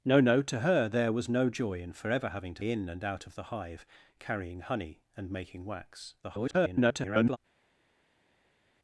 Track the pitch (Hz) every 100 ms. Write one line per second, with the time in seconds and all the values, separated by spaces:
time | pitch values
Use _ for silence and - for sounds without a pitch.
0 | 131 139 123 127 139 127 147 170 110 120
1 | 117 113 120 123 127 120 113 90 87 -
2 | 107 127 113 98 92 82 107 117 90 87
3 | 101 95 - 98 95 113 85 82 - -
4 | _ _ - 107 87 90 - 123 80 78
5 | _ - 95 95 90 90 95 92 - -
6 | - _ - 101 127 185 165 92 117 127
7 | 95 107 117 127 _ _ _ _ _ _
8 | _ _ _ _ _ _ _ _